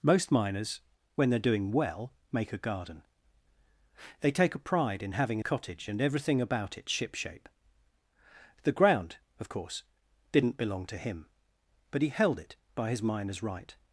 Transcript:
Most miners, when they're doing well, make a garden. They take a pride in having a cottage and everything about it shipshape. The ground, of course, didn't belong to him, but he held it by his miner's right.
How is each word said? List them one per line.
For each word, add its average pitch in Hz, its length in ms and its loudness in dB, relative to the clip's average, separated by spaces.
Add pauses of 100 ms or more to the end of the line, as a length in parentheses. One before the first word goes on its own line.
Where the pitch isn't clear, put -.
Most 175 280 6
miners, 104 500 0 (340)
when 135 140 4
they're 120 100 4
doing 104 320 2
well, 113 420 -2 (180)
make 113 220 -2
a 107 40 -8
garden. 87 460 -6 (1160)
They 147 100 4
take 170 240 2
a - 40 -8
pride 120 440 0
in 98 80 -4
having 113 280 0
a 110 40 -4
cottage - 440 -4
and 104 140 -4
everything 139 400 0
about 113 360 -4
it - 120 -12
shipshape. - 580 -6 (1160)
The 151 80 4
ground, 139 460 4 (220)
of - 80 -8
course, - 360 -10 (480)
didn't 120 260 4
belong 95 300 -4
to 104 100 -10
him, 87 300 -8 (640)
but 135 100 0
he 151 80 2
held 160 300 2
it - 160 -18 (200)
by 113 140 -2
his 113 140 -2
miner's 104 400 -2
right. 95 320 -8 (180)